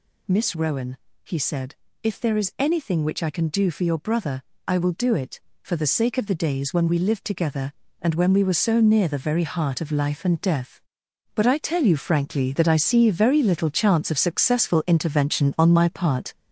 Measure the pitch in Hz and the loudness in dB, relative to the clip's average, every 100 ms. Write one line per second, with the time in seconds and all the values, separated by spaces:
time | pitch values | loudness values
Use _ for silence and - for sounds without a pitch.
0 | _ _ - 185 - 156 160 139 127 131 | _ _ -2 -2 -2 -4 -4 -2 -6 -10
1 | _ _ - 160 - 139 131 - _ _ | _ _ -8 -6 -4 -6 -8 -12 _ _
2 | 226 - 233 214 202 - 294 339 - 165 | -6 -2 -2 -2 -4 -4 -2 -2 -2 -2
3 | 151 - 156 170 160 196 196 - 175 165 | -2 -2 -6 -2 -4 0 -2 0 -2 -2
4 | - 226 160 131 _ _ - 180 180 170 | -2 -4 -2 -8 _ _ -4 -2 -2 -2
5 | 254 180 127 - _ _ - 160 147 - | -2 -2 -4 -12 _ _ -6 -2 -2 0
6 | 233 269 196 170 156 135 139 175 170 170 | 0 -2 -4 -2 -2 -2 -2 0 2 2
7 | 190 220 - 190 156 139 135 _ - _ | 0 -2 -4 -4 -2 -2 -6 _ -20 _
8 | 170 156 180 190 190 175 - 226 220 220 | -2 2 2 2 2 0 0 2 4 4
9 | 170 139 151 160 165 175 147 131 147 147 | 2 -2 -2 -2 -2 -2 -2 -4 -2 -2
10 | 147 147 185 170 190 143 127 _ _ _ | -2 -2 0 0 0 -2 -4 _ _ _
11 | _ _ _ - 226 302 - 349 247 151 | _ _ _ -2 0 0 -2 0 2 2
12 | - 156 139 143 131 139 165 160 - 240 | 2 -2 0 -2 -2 2 2 2 2 2
13 | 233 175 220 302 226 170 160 - 214 165 | 2 2 2 2 2 0 0 0 2 2
14 | - 151 175 - - 247 - 165 - 165 | 0 -2 -2 -2 -2 0 2 0 2 0
15 | 165 147 143 - 139 - 165 170 170 - | 2 0 0 0 0 4 4 4 2 0
16 | 170 127 - - _ | -2 -2 -6 -18 _